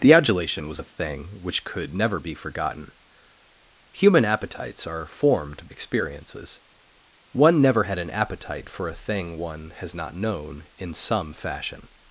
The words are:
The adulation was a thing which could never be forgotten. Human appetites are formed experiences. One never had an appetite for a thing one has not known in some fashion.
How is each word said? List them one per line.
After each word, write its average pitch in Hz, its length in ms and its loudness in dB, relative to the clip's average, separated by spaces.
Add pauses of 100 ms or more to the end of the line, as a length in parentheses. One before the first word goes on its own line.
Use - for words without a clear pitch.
The 135 120 10
adulation 90 540 4
was 78 120 -6
a 78 60 -4
thing 82 580 -8
which 87 240 -4
could 76 280 -6
never 98 280 0
be 80 120 -8
forgotten. 76 600 -6 (960)
Human 185 320 6
appetites 107 640 -2
are 82 200 -6
formed 82 640 0
experiences. 90 880 -6 (720)
One 151 300 6
never 117 220 6
had 95 120 -2
an 85 140 -4
appetite 95 580 -6
for 87 200 -6
a 80 60 -8
thing 87 440 -6
one 80 380 -8
has - 180 -8
not 80 200 -8
known 78 520 -6 (100)
in 87 160 -8
some 82 400 -2
fashion. - 560 -8 (220)